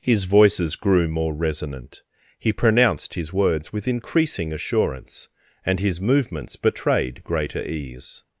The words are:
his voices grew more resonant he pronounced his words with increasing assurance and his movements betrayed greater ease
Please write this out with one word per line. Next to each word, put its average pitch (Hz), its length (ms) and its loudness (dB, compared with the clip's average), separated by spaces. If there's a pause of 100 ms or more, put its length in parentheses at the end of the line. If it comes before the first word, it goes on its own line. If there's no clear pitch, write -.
his 107 240 2
voices 98 500 4
grew 92 320 2
more 80 260 -2
resonant 76 680 -6 (380)
he 113 120 0
pronounced 110 640 2
his 80 180 -6
words 87 400 0
with 104 160 -4
increasing 123 640 -2
assurance 78 800 -4 (340)
and 95 160 0
his 92 220 0
movements 107 540 -2
betrayed 80 680 -2
greater 78 400 -2
ease 67 600 -8 (160)